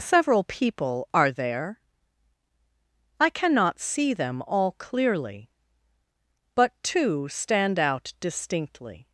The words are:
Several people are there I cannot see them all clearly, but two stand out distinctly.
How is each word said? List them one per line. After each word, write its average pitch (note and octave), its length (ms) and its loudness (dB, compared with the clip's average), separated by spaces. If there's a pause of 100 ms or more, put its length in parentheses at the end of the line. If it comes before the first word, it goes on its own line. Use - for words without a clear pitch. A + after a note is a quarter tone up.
Several D4 420 4
people C3+ 680 -4
are D3 180 4
there B2+ 480 -4 (1400)
I D#4 100 4
cannot C4 500 2
see C#4+ 360 -2
them B2+ 300 -4
all F#3+ 320 0
clearly, D3+ 720 -4 (1040)
but B3 160 4 (100)
two E3 460 -2
stand G3 500 0
out C#3+ 440 0
distinctly. C3+ 920 -6